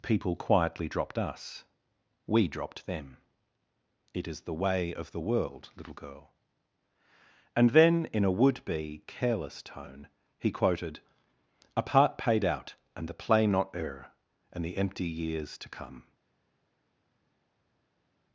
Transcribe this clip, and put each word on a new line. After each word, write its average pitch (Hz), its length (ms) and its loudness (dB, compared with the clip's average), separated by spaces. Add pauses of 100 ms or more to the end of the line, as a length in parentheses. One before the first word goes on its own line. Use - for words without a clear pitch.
People 95 340 0
quietly 85 520 2
dropped - 300 -4
us, - 480 -8 (640)
we 104 200 4
dropped 73 380 -8
them. 71 320 -8 (960)
It 87 140 -4
is 78 140 -10
the - 120 -8
way 90 400 0
of - 180 -10
the - 80 -6
world, 80 560 -2
little - 180 -14
girl." 73 380 -14 (1200)
And 120 160 6
then 165 340 6
in 101 180 0
a 95 80 4
would 131 340 2
be 78 400 -4
careless 101 560 -4
tone, 69 460 -16 (300)
he 110 140 0
quoted, 87 480 0 (760)
"A 117 60 2
part 139 360 2
paid 113 260 2
out, 76 320 -2 (200)
and 82 120 -6
the 82 60 -8
play 110 320 4
not 98 300 2
o'er, 71 360 -8 (400)
And 85 140 -4
the 90 120 -4
empty 95 280 -2
years 80 540 -4
to - 100 -14
come! 64 400 -14 (2250)